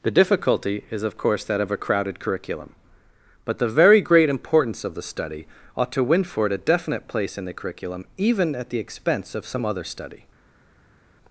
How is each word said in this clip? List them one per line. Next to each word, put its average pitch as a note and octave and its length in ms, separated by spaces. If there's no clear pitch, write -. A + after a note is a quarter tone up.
The A2+ 80
difficulty A2 760
is G#2 140
of G#2+ 140
course G#2+ 260
that G2+ 180
of G2 80
a G2+ 80
crowded G2+ 420
curriculum, F2+ 540
but A2 140
the B2 80
very F3 340
great D#3+ 280
importance C3+ 540
of F2+ 120
the E2+ 80
study D#2 440
ought B2 140
to C3+ 120
win E3 200
for A2 240
it G2 60
a G2 40
definite D3+ 500
place G#2 300
in F#2 80
the F2+ 80
curriculum F2+ 520
even F#3+ 380
at B2 160
the A#2+ 80
expense - 560
of A2 100
some B2 200
other F#2+ 180
study. - 420